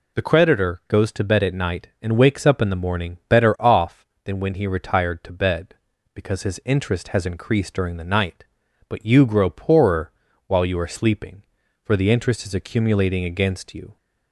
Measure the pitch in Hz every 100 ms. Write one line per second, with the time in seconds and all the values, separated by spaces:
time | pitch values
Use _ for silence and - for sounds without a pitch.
0 | _ - - 160 170 117 92 87 _ 107
1 | 113 - 101 107 95 92 90 95 - _
2 | 110 113 135 - 147 135 104 92 90 87
3 | 85 87 _ 117 113 101 117 104 85 _
4 | _ _ - 98 98 95 98 92 - 95
5 | 87 87 - 87 95 85 92 _ _ _
6 | _ - - 95 101 90 - 139 - 92
7 | - 101 90 87 - 107 92 - 90 87
8 | 85 101 92 _ - _ _ _ _ -
9 | 110 131 127 104 92 - - 160 113 82
10 | 80 _ _ _ _ 92 90 90 85 -
11 | 113 104 - 101 _ _ _ _ - 101
12 | 95 120 - 113 95 95 - 120 113 101
13 | 95 92 90 87 95 92 - - 92 _
14 | _ _ _